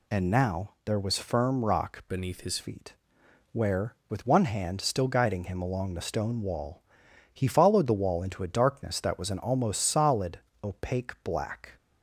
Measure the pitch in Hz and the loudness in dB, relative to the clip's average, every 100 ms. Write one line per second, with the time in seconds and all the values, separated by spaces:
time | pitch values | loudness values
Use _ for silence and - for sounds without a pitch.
0 | _ 104 90 117 127 85 98 _ - 104 | _ 0 2 2 2 -2 -8 _ -4 -2
1 | 95 - - 120 127 135 110 87 - - | 0 -4 0 2 2 0 2 2 0 -10
2 | - 92 92 87 92 - - - - _ | -8 -6 -6 -6 -6 -6 -8 -14 -18 _
3 | _ _ _ _ _ 113 104 95 110 _ | _ _ _ _ _ -2 0 0 -2 _
4 | _ 104 123 170 151 101 85 98 - - | _ -6 4 4 4 0 -2 -2 -2 0
5 | 131 127 120 92 92 90 90 95 95 85 | 2 2 2 0 -4 -6 -4 -2 -4 -4
6 | - 113 107 120 98 82 73 - _ _ | -4 -2 -2 -2 -4 -4 -6 -12 _ _
7 | _ - _ - 131 - 185 214 131 104 | _ -20 _ -2 2 6 6 6 4 2
8 | 95 87 92 - 92 - 131 135 - - | 2 0 -4 -6 -4 2 2 0 -10 -4
9 | 92 85 92 92 107 131 117 92 - 151 | -4 -4 -4 -4 -2 0 0 0 0 4
10 | 151 120 90 - _ _ 104 - - 127 | 4 2 -2 -8 _ _ -10 -6 -4 -4
11 | 123 - - 85 - - - - _ _ | -4 -10 -4 -4 -4 -10 -16 -20 _ _